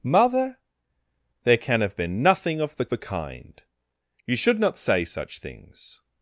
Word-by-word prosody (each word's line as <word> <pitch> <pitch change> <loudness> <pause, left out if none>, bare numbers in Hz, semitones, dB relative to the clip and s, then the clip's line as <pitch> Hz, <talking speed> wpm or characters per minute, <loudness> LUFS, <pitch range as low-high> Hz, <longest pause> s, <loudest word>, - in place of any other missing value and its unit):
"Mother, 255 - +3 0.9
there 120 -1 +6
can 115 -1 0
have 100 -1 -2
been 90 +7 -3
nothing 175 -4 +3
of 150 0 -3
the 125 - -3
the 120 0 -3
kind. 75 - -10 0.7
You 125 +1 0
should 235 - +3
not 200 -5 +1
say 90 -2 +2
such 85 - -8
things. - - -14
125 Hz, 155 wpm, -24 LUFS, -, 0.9 s, there